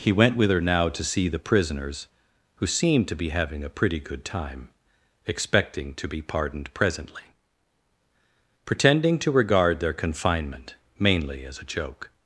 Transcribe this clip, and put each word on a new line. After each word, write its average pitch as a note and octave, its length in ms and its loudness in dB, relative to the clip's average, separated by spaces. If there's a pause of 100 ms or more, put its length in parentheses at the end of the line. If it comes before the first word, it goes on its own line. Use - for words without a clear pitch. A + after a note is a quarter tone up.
He A2 100 4
went A2+ 240 6
with A2 140 4
her F2+ 120 4
now F2 280 2
to F2+ 140 -6
see F2+ 240 -2
the D#2+ 180 -4
prisoners, D2 600 0 (480)
who - 100 -4
seemed D3 440 2
to F2 60 -4
be D#2+ 140 -4
having D2+ 340 -4
a C#2+ 60 -8
pretty E2+ 300 0
good C#2 260 -12
time, C2+ 440 -8 (580)
expecting - 680 -2
to - 140 -10
be D#2 160 -8
pardoned D2 500 -6
presently; - 480 -4 (1400)
pretending D#3 540 4
to C#3 180 0
regard F#2 420 4
their D#2+ 140 -2
confinement D#2+ 800 -2 (240)
mainly D2+ 480 0
as C2+ 140 -14
a - 60 -16
joke. - 440 -10 (160)